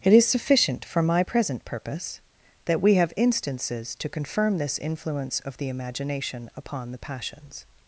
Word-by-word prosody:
It 190 +2 +6
is 230 +1 +10
sufficient 245 - +4
for 170 -2 0
my 170 +2 +4
present 180 - +1
purpose, - - -7 0.5
that 165 -1 +2
we 205 +2 +7
have 175 -3 +3
instances 130 - 0
to 150 - -4
confirm 180 +7 -1
this 145 -1 -1
influence 150 -3 -3
of 135 -2 -9
the 140 -2 -4
imagination 130 -1 -5
upon 125 -4 -8
the 125 - -10
passions. 140 +2 -9
145 Hz, 160 wpm, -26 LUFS, 130-185 Hz, 0.5 s, is